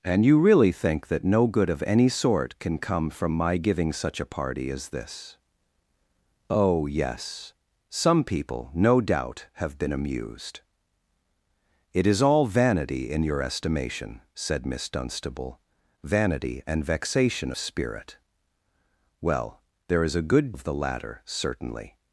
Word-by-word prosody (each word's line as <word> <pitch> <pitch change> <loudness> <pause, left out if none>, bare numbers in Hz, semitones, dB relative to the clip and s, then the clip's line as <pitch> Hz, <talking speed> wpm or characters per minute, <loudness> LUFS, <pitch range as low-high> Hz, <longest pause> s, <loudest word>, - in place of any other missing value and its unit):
"And 95 +4 +3
you 150 +3 +8
really 190 - +8
think 80 -3 -2
that - - -2
no 110 +6 +5
good 105 -5 +2
of 85 - -2
any 120 +5 +5
sort 125 - 0
can 80 -2 -4
come 80 +1 -2
from 85 +1 -3
my 85 +2 +1
giving 85 -3 0
such - - -4
a - - -4
party 65 +2 -5
as 65 0 -8
this?" - - -11 1.1
"Oh, 90 -7 +3
yes; 70 -4 -5 0.3
some 165 -2 +3
people, - - -6
no 115 +9 +5
doubt, 70 - -2
have 70 -3 -7
been 75 - -3
amused." 70 -2 -7 1.3
"It 90 +2 +2
is 105 -1 +4
all 145 +1 +6
vanity 105 - +1
in 80 +1 -1
your 75 -3 -1
estimation," 75 -7 -4
said - - -4
Miss 65 -2 -5
Dunstable; 65 0 -7 0.4
"vanity 80 - -1
and 80 0 -2
vexation 120 - 0
spirit. - - -6 1.0
Well; - - -2 0.3
there 85 -2 +2
is 80 +1 -1
a 80 -2 -2
good 135 -3 +4
of - - -14
the - - -4
latter, 65 -3 -5
certainly. - - -6
85 Hz, 140 wpm, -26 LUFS, 70-105 Hz, 1.3 s, you